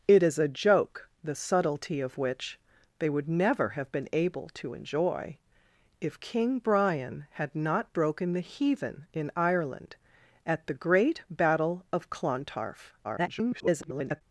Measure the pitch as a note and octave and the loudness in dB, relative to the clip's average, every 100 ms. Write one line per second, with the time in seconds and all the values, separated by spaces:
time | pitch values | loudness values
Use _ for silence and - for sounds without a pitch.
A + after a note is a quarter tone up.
0 | - G3+ E3+ D3+ D3+ C3 G3+ F#3+ D#3+ - | 8 8 8 2 -2 2 6 6 4 -6
1 | - _ D#3 C#3+ - F#3 E3+ C#3+ - C#3+ | -20 _ -10 -8 0 2 2 -2 -4 -4
2 | C3 - C3 C3 - - _ _ _ _ | -4 -2 -4 -4 -10 -12 _ _ _ _
3 | D#3 D3 D3 E3+ G3 C#4+ A2 D3 C3 D3 | -2 0 0 2 2 2 -2 -2 -6 -6
4 | C3+ D#3 F3 D3+ - - C#3 - - D3 | -2 0 0 -4 -12 -12 -12 -10 -4 0
5 | F3 - - - _ _ _ _ _ _ | 0 0 -8 -14 _ _ _ _ _ _
6 | D#3 - - A#3 A#3 C4 A3+ G3+ G3+ D3+ | -8 -8 -6 -2 0 0 2 2 2 0
7 | B2 C#3+ D3 - D3 D#3 D#3 F3+ - - | -6 -10 -14 -8 -6 -2 0 -2 -2 0
8 | D#3 D#3 F3 F3 F3 - C#4+ C#4 B2 - | 0 0 -2 -4 -6 -2 0 0 -4 -8
9 | D3+ D#3+ D3 - E3+ F3+ D3 - - - | -10 -6 -6 0 2 2 -2 -8 -14 -20
10 | _ _ _ _ - D#3 - C3+ E3 F#3 | _ _ _ _ -4 -4 -4 -4 4 6
11 | C4 E4 - D#3+ E3 D3 D#3+ F3+ - F3 | 6 0 -10 2 2 4 0 -2 -4 -4
12 | - - D#3+ B2+ C#3+ - G#2+ - - _ | -4 -4 -2 -2 -6 -8 -8 -10 -20 _
13 | G#2+ A2 F3 - A#3 A#3+ - D#3 - C#3+ | -8 -4 -4 -2 -4 -2 -2 -2 -4 -6
14 | C3+ C3+ _ | -6 -8 _